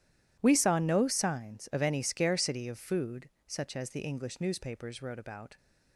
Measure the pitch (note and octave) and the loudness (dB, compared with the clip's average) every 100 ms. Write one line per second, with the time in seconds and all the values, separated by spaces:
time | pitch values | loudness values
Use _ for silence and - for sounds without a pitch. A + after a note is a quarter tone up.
0 | _ _ _ _ A#3+ C#4 G3+ E3 D#3+ F3 | _ _ _ _ 6 8 6 4 4 4
1 | C4 - F#3+ C#3 A2 G#2+ - C3+ D3+ C#3+ | 4 2 0 -2 -8 -14 -4 0 2 0
2 | B2+ - E3+ F3 - B2+ A#2+ A#2+ - F3+ | -2 0 2 2 0 -2 -6 -10 -2 -2
3 | A#2+ B2 B2+ _ _ - C#3+ C3 B2+ D3 | -2 -6 -14 _ _ -8 -6 -6 -6 -6
4 | D#3 C3+ B2 - F3+ F3+ C3 A#2 A#2+ A#2+ | -6 -6 -6 -4 -4 -4 -8 -8 -10 -8
5 | C3 A#2+ A2+ G#2 A2+ - _ _ _ | -10 -10 -10 -12 -14 -18 _ _ _